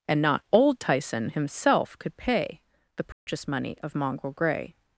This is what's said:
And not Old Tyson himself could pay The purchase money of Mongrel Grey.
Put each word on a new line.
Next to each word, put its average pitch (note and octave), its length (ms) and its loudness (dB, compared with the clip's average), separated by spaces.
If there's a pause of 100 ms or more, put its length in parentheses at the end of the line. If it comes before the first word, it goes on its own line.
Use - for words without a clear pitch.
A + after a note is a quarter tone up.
And D3+ 140 2
not D3+ 200 2 (100)
Old C4 280 6
Tyson C3 500 0
himself - 720 0
could - 180 -10
pay - 440 -2 (340)
The E3 80 -6
purchase - 440 -10
money B2+ 340 -4
of D3 140 -10
Mongrel C3+ 380 -4
Grey. D#3 420 -4 (220)